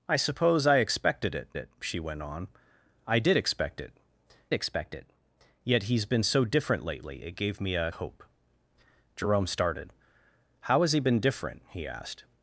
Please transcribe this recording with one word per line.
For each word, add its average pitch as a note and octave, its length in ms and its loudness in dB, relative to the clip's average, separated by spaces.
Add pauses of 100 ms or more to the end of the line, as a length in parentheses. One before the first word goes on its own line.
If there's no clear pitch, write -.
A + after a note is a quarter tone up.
"I E3 80 2
suppose D#3+ 520 2
I C#3+ 100 8
expected G2 580 0
it C2+ 220 -6
it," C2+ 120 -8 (120)
she - 180 -4
went D#2 220 -6
on. D2+ 280 -8 (580)
"I A#2 120 4
did D#3+ 180 2
expect - 440 -2
it - 120 -12 (600)
expect - 420 -6
it. - 120 -14 (580)
Yet A#2+ 200 2
he's A2 220 0
been A2+ 180 2
so C3+ 200 2
different A2 400 0
lately, C#2+ 400 -8
it F2 120 -10
gave G#2 240 -4
me F#2+ 160 -2
a E2+ 160 0
hope." - 320 -10 (920)
Jerome G2+ 300 2
started. E2 460 -2 (680)
"How C3+ 200 2
has D#3+ 100 2
he D3+ 80 2
been B2 200 4
different?" G2 500 -2
he D#2+ 160 -8
asked. - 380 -12 (180)